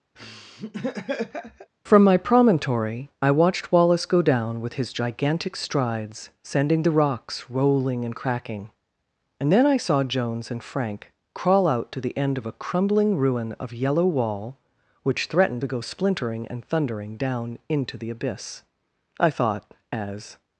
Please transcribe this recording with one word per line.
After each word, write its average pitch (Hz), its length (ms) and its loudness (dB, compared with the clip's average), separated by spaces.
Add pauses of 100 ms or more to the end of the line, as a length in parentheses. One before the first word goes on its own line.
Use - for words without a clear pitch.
(1900)
From 208 160 8
my 190 140 8
promontory 139 920 2 (120)
I 139 80 4
watched 165 400 2
Wallace 175 360 4
go 175 140 4
down 117 400 0
with 117 120 -6
his 131 200 -4
gigantic 139 640 -2
strides, 117 760 -4 (120)
sending 151 400 2
the 165 80 4
rocks 147 580 0
rolling 131 560 2
and 117 120 -6
cracking; 113 560 -6 (680)
and 143 140 2
then 254 140 6
I 277 100 2
saw 139 260 0
Jones 120 480 -4
and 117 120 -6
Frank 110 500 -6 (220)
crawl 190 320 2
out 123 240 0
to 131 100 -8
the 120 160 -4
end 139 220 0
of 110 80 -8
a 113 100 -10
crumbling 208 600 0
ruin 123 420 0
of 120 120 -8
yellow 139 360 0
wall 117 500 -2 (460)
which - 240 -2
threatened 156 340 0
to 131 80 -4
go 123 140 -4
splintering 117 680 -4
and 120 180 -10
thundering 110 520 -4
down 120 500 -4
into 143 300 -2
the 113 140 -8
abyss. 117 520 -8 (560)
I 165 100 4
thought, 110 460 -2 (180)
as 104 460 -8 (240)